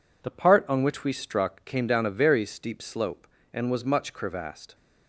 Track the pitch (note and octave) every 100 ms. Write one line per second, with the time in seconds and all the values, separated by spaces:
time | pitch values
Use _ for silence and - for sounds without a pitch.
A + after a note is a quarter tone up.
0 | _ _ B2+ - F3+ G3 - C3+ C#3 -
1 | C#3+ B2+ - G#2+ F#2+ - - C3 A#2+ A#2+
2 | A2 G2 D3+ C3 G#2 - A#2+ A2 - A#2
3 | G#2 - _ _ _ A#2 B2 B2 A#2+ C#3+
4 | - - G2+ F2 D#2 - - - _ _